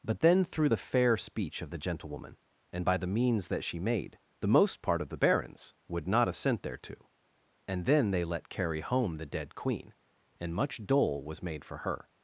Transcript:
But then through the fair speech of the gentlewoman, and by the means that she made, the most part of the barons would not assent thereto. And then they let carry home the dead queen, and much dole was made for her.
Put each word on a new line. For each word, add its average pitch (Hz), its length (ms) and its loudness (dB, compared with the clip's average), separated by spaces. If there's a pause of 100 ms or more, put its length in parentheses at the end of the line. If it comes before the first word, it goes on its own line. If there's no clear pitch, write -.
But 107 180 -2
then 180 220 6
through 156 260 2
the 117 100 4
fair 123 400 2
speech - 440 -6
of 76 100 -8
the 82 60 -4
gentlewoman, 73 600 -6 (340)
and 87 140 -2
by 92 100 4
the 90 120 -2
means 113 400 2
that 85 160 -2
she - 160 -4
made, 92 380 -2 (220)
the 101 80 0
most 151 340 4
part 85 200 0
of 73 80 -6
the 78 80 -6
barons 131 560 0 (140)
would 85 200 -4
not 107 220 4
assent 117 340 0
thereto. - 460 -10 (580)
And 92 180 -2
then 123 260 4
they 90 120 2
let 82 260 -4
carry 82 300 -2
home 104 360 -2
the 78 100 -8
dead 76 300 -8
queen, - 380 -4 (460)
and 85 160 -4
much 110 300 -4
dole 92 360 2
was 76 200 -8
made 80 240 -6
for - 120 -10
her. - 320 -6 (140)